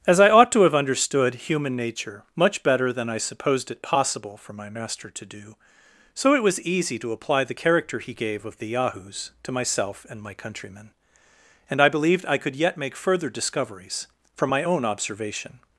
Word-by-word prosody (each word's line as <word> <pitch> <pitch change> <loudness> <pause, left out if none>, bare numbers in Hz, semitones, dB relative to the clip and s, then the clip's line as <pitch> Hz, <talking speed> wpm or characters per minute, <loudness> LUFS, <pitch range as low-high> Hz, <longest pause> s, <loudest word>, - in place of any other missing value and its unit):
As 180 +1 +6
I 200 +1 +10
ought 240 +3 +9
to 215 -6 +7
have 165 -4 +5
understood 130 -2 +2
human 140 +1 -3
nature 115 -3 -7
much 185 +4 +2
better 130 -1 +2
than 120 -1 -5
I 115 -1 -4
supposed 130 +3 -2
it - - -12
possible 135 -7 -1
for 105 0 -19
my 105 0 -13
master 110 +1 -9
to - - -12
do, 105 +2 -18 0.6
so 270 +1 +4
it 290 - +4
was 200 -4 +2
easy 175 -7 -2
to 115 0 -7
apply 135 +5 0
the - - -7
character 165 -2 0
he 125 - -11
gave 110 -2 -6
of 110 - -13
the 110 - -9
Yahoos 105 -6 -5
to - - -9
myself 125 -5 -2
and 110 -3 -14
my 105 -2 -13
countrymen; 105 0 -14 0.8
and 145 - +1
I 145 - +9
believed 165 +4 +1
I 140 - +3
could 145 -2 -6
yet 170 +3 0
make 135 -3 -6
further 185 -4 -1
discoveries, 100 -9 -5 0.3
from 145 -2 -1
my 135 +1 +1
own 175 -5 -1
observation. 110 +4 -6
130 Hz, 195 wpm, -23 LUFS, 110-155 Hz, 0.8 s, I